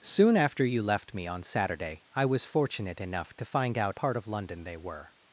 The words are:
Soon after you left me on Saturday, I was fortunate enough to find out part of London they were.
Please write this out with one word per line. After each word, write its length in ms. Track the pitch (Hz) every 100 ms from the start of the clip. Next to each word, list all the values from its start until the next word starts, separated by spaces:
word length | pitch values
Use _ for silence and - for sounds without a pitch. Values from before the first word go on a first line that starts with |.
Soon 320 | - - 214
after 300 | 220 143 -
you 160 | 131 120
left 320 | 104 104 -
me 140 | 98 87
on 160 | 90
Saturday, 580 | 90 117 95 80 82 80 _
I 100 | 135
was 180 | 135 131
fortunate 560 | - 156 139 - 98 85
enough 360 | 95 90 82
to 100 | -
find 320 | 120 143 127 117
out 180 | 101
part 220 | - 143
of 100 | 117
London 380 | 107 104 92 85
they 140 | 85 82
were. 360 | 87 78 78 _ _